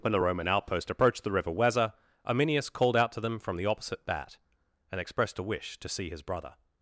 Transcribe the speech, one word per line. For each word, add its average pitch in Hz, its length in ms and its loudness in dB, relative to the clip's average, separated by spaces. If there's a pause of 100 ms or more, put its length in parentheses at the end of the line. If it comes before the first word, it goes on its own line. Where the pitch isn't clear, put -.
When 110 100 0
the 101 80 4
Roman 90 300 2
outpost 92 440 0
approached - 340 2
the 104 60 -2
river 90 200 2
Weser, 113 420 2 (320)
Arminius 143 440 0
called 123 280 2
out 117 160 4
to 110 80 -8
them 113 180 -2
from 90 200 -4
the 92 80 -2
opposite - 400 -2
bat, 76 320 -6 (540)
and 95 100 -6
expressed - 380 -4
a 92 40 -4
wish - 360 -6
to - 100 -10
see 87 200 -6
his 80 120 -10
brother. 80 340 -8 (260)